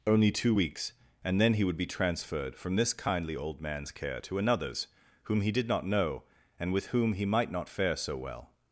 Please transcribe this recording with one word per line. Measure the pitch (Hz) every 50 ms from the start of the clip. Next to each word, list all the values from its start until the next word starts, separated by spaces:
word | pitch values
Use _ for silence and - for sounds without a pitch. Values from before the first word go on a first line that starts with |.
| _
Only | 107 107 110 107 104
two | 101 - - 120 110
weeks, | 101 90 71 - - - - - _ - _ _ _ -
and | 92 92 98
then | 110 117 113
he | 107 101
would | 90 85
be | 78 90
transferred | 85 - - 98 90 85 80 - - 85 76 67 65 -
from | - - 92 92
this | 101 117 117 -
kindly | - - 107 95 87 85 80 78
old | 65 71 80 76 69
man's | 78 76 73 73 71 -
care | - - - 71 64 60
to | - - 92 98
another's, | 101 120 120 87 76 65 58 - - _ _ _ _ _ _ _ _
whom | - 107 107
he | 98 107
did | 104 127 120
not | 113 110 90 73
know | 92 104 104 90 78 67 - - _ _ _ _ _ _ _
and | 87 90
with | 92 98 -
whom | - - 123 117 113 101
he | 95 101
might | 98 104 117 120 -
not | 87 90 85
fare | - - - 95 90 78
so | 76 - - 73
well. | 65 64 65 60 60 60 - _ _ _ _